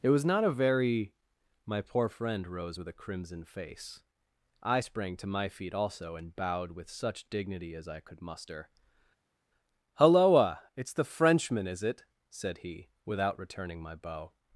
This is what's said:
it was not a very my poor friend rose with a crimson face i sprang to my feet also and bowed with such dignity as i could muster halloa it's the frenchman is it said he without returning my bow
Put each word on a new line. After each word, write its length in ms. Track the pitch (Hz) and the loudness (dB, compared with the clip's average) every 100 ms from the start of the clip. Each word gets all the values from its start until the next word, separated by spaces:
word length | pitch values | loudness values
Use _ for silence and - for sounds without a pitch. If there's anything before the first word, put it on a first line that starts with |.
it 80 | - | 6
was 160 | 143 | 4
not 180 | 156 196 | 4 4
a 80 | 220 | 2
very 640 | 127 131 131 127 117 101 _ _ _ _ _ | 4 4 4 4 2 -2 _ _ _ _ _
my 160 | - 104 | -6 -4
poor 280 | - 123 113 | 0 0 0
friend 380 | - 117 107 90 | -2 -4 -4 -6
rose 320 | 90 87 85 | -6 -8 -8
with 100 | 85 | -12
a 140 | - | -12
crimson 420 | - 95 85 87 | -8 -8 -6 -10
face 580 | 82 - 80 - - - _ _ _ _ _ _ | -12 -12 -12 -12 -16 -18 _ _ _ _ _ _
i 160 | - 127 | 0 0
sprang 380 | 123 - 95 90 | 0 -6 -6 -6
to 100 | 98 | -4
my 220 | 98 98 | -4 -4
feet 240 | - 92 | -6 -6
also 420 | 95 104 - 82 | -2 -2 -4 -10
and 200 | 82 82 | -10 -12
bowed 380 | 85 92 90 90 | -6 -4 -4 -6
with 180 | 82 85 | -10 -14
such 380 | - 117 - - | -6 -6 -6 -6
dignity 460 | 107 98 92 85 | -6 -4 -8 -8
as 120 | 82 82 | -10 -10
i 140 | 78 | -12
could 200 | - 82 | -14 -14
muster 500 | 85 80 - 78 80 _ _ _ _ _ _ _ _ _ _ _ _ - | -12 -12 -12 -14 -14 _ _ _ _ _ _ _ _ _ _ _ _ 6
halloa 680 | 156 180 185 160 101 78 - | 8 10 8 8 6 0 -14
it's 200 | - 123 | -12 -6
the 100 | - | -4
frenchman 640 | 143 - 160 165 - 113 95 | -4 4 6 6 2 -2 -2
is 160 | 90 | -2
it 220 | 107 127 _ _ _ | -4 -4 _ _ _
said 300 | - 98 87 | -8 -8 -6
he 280 | 87 82 - _ | -10 -12 -16 _
without 340 | - 101 98 98 | -6 0 0 -2
returning 440 | 92 - 90 82 | -10 -8 -8 -8
my 120 | 80 | -10
bow 380 | 82 85 78 82 _ _ | -12 -10 -10 -12 _ _